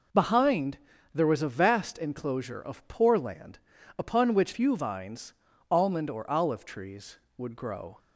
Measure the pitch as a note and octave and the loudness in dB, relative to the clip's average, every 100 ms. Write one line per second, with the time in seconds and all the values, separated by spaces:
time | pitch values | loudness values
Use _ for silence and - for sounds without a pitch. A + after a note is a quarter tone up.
0 | _ G3+ E3+ A#3 C#4 G#3 C3+ - _ _ | _ 2 4 4 4 2 -2 -6 _ _
1 | _ C#3+ D#3 D3+ D3+ A#2+ F#3+ A#3 - - | _ 0 2 2 0 2 4 4 -2 -8
2 | D3+ C#3+ D3 C3 B2 A2 - - _ - | -8 -4 -4 -4 -6 -12 -12 -14 _ 2
3 | A#3 A3 A#2+ F#2+ - - _ _ - - | 4 4 0 -10 -14 -20 _ _ -14 -10
4 | - A#3 B3 G3+ F#3 - C4+ A3 B2 F#2+ | 0 2 4 4 2 2 0 0 -2 -6
5 | F#2+ A2+ - _ _ _ _ E3+ G3 E3+ | -8 -12 -14 _ _ _ _ 2 2 0
6 | D3+ A2 - D3+ E3+ A2 - - F#2+ G2 | -4 -6 -2 0 0 -2 -8 -12 -12 -12
7 | - - _ - A#2+ A#2 B2 G2 F2 G2 | -16 -20 _ -10 -10 -8 -8 -8 -10 -14
8 | _ | _